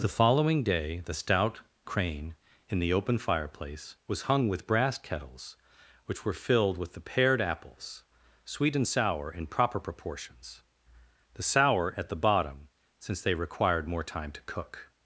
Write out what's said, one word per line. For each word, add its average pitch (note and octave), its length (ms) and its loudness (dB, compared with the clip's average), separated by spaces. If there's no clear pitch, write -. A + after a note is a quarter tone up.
The - 180 -2
following C#3+ 440 6
day E2+ 420 0
the - 80 -6
stout G2 460 2
crane D#2+ 480 -4
in G2 100 0
the E2+ 120 2
open G2+ 280 2
fireplace D2+ 800 -4
was G2+ 160 -4
hung C3+ 240 2
with F#2 180 -2
brass A#2 320 2
kettles - 600 -10
which - 180 -6
were F#2+ 160 -2
filled G2+ 380 4
with E2+ 140 -6
the F#2 80 -12
pared C3 380 2
apples, - 640 -4
sweet C#3+ 320 0
and C3+ 120 2
sour E2+ 440 0
in E2 140 -6
proper A#2 340 0
proportions, - 840 -10
the - 80 -8
sour G#2+ 540 4
at F#2+ 120 -6
the - 60 -2
bottom D#2+ 540 2
since - 240 -6
they F#2 140 2
required E2+ 520 0
more E2+ 160 -4
time D#2 280 -6
to - 160 -14
cook. - 440 -10